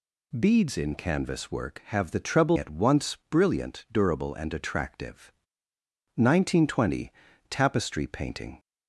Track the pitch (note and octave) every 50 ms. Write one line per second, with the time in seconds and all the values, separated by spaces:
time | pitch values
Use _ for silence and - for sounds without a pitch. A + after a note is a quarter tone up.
0 | _ _ _ _ _ _ - A#2 A#2 G3+ A#3 A#3 G3+ B2+ - E2 D2 D2+ D2 -
1 | - F2 D2+ C#2+ C2+ B1+ C2 - - - - A#1+ B1 - _ - _ - - G2+
2 | F#2 D#2 - G2+ - - - D#3 E3 D#3 E3+ D3+ - - D2+ D#2+ G2 B2+ C#3+ C#3+
3 | - - - _ _ _ - D#3+ G3 F3+ B2+ C#2 B1 B1+ - - - _ - A2
4 | G2+ F2+ D#2 C2+ C#2+ C#2+ C#2+ - D#2 D#2+ D#2+ D2+ - - - E2 C#2 - _ -
5 | C2 A#1+ - _ - - _ _ _ _ _ _ _ _ _ _ _ _ _ _
6 | _ _ _ - A#2 B2 D#3 F#3 F#3 - - E3+ D#3+ C#3+ - - A#2 F2 C#2 B1
7 | A#1+ - _ _ _ _ _ _ _ _ - - C3+ C#3 - A#2+ - - - D2+
8 | C#2+ - - - D2+ B1+ - - G#1+ A#1+ C2+ - _ _ _ _ _